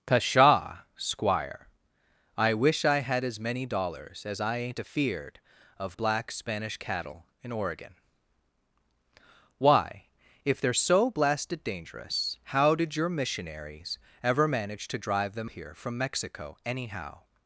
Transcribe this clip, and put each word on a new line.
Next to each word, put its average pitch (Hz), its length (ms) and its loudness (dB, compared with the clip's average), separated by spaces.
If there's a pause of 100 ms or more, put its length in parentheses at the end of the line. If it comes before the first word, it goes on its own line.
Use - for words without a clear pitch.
"Pshaw! 127 720 6 (160)
Squire. - 720 -2 (680)
I 110 200 4
wish 135 280 2
I 143 160 4
had 127 240 -2
as 117 160 -6
many 123 280 -4
dollars 90 580 -4
as 104 160 -4
I 113 160 0
ain't 123 240 -6
afeard 98 600 -2 (380)
of 95 200 -6
black 110 400 -2
Spanish 110 460 -6
cattle 82 500 -6 (160)
in 120 80 -10
Oregon. 87 460 -6 (1600)
Why, 131 480 4 (380)
if 139 160 2
they're 123 120 2
so 202 380 4
blasted 151 540 0
dangerous, - 720 -6 (160)
how 151 220 6
did 160 180 -2
your 160 140 0
missionaries 78 920 -6 (240)
ever 127 240 4
manage 107 400 -2
to 127 120 -4
drive 101 360 0
them 113 160 -6
here 82 260 -12
from 120 220 -8
Mexico, 95 720 -6
anyhow?" 107 560 -8 (240)